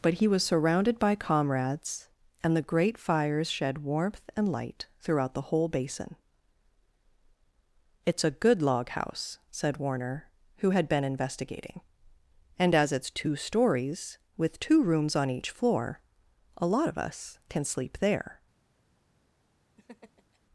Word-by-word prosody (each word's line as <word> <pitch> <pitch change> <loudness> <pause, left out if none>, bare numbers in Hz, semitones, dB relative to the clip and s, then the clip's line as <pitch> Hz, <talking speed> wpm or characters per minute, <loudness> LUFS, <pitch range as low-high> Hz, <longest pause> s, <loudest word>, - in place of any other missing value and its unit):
But 165 0 +3
he 215 +4 +4
was 190 -3 +4
surrounded 175 +8 +3
by 210 -3 +4
comrades 145 -4 -1 0.4
and 165 -1 +3
the 160 - +1
great 170 - +2
fires 155 -1 0
shed 140 +1 -2
warmth 155 +9 -2
and 210 -3 +1
light - - -7
throughout 135 -6 -1
the 135 - -5
whole 160 0 +2
basin. 135 -4 -5 1.9
"It's 175 0 +1
a 160 - +3
good 205 - +4
log 125 -3 +1
house," - - -6
said 145 -2 -2
Warner, 135 0 -5 0.3
who 200 -3 +2
had 180 -5 +3
been 145 -2 +2
investigating, 135 -1 -6 0.8
"and 180 -1 +4
as 150 -2 +5
it's 130 0 -2
two 150 -1 -2
stories, 160 - 0 0.2
with 160 -1 -1
two 315 0 +5
rooms 155 - +2
on 140 -2 +1
each 125 0 -4
floor, 245 -2 0 0.6
a 170 - -2
lot 245 - +2
of - - -4
us - - -8
can 155 -4 -3
sleep 130 -2 -4
there. 200 +1 -1
160 Hz, 135 wpm, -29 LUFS, 140-185 Hz, 1.9 s, as